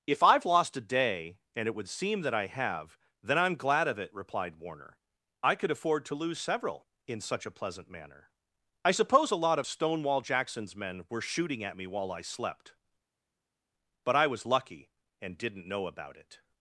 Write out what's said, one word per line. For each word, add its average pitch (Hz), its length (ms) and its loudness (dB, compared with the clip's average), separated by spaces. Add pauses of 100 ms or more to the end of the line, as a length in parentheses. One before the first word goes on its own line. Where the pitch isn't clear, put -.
"If 143 160 4
I've 240 220 8
lost 175 320 6
a 135 40 -4
day, 101 600 0 (140)
and 110 120 -2
it 110 80 -2
would 98 140 -8
seem 202 320 -4
that 139 120 -2
I 104 140 0
have, 92 500 -4 (240)
then 123 160 0
I'm 180 180 2
glad 143 320 2
of 113 120 -4
it," 95 120 -8
replied 92 440 -6
Warner. 80 420 -14 (460)
"I 147 120 4
could 190 140 -2
afford 151 380 0
to 147 80 -4
lose 160 240 -4
several 165 480 -4 (180)
in 113 160 -8
such - 240 -6
a 98 80 -10
pleasant 92 340 -8
manner. 76 440 -18 (520)
I 185 100 4
suppose 254 420 4
a 170 100 0
lot 165 160 4
of 131 80 -4
Stonewall 151 560 0
Jackson's 123 560 -4
men 92 340 -10
were 117 120 -4
shooting 143 420 -4
at 95 140 -8
me 95 100 -10
while 95 240 -4
I 85 120 -8
slept, - 520 -8 (1300)
but 123 140 2
I 151 100 6
was 123 180 -4
lucky 113 460 -2 (300)
and 92 160 -8
didn't 98 320 -8
know 98 180 -2
about 73 300 -12
it." - 240 -20 (200)